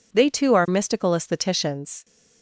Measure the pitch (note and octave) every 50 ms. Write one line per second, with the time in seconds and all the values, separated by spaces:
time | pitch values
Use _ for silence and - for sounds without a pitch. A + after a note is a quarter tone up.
0 | _ _ - G3+ C4+ D4 - - C#4 C4+ A#3 F#3 F3 F3 F3+ G3 G3+ - - -
1 | - F3+ E3+ E3 - - E3+ - - F#3+ F3+ - - D#3 C#3+ C#3 C#3+ - - -
2 | - _ _ _ _ _ _ _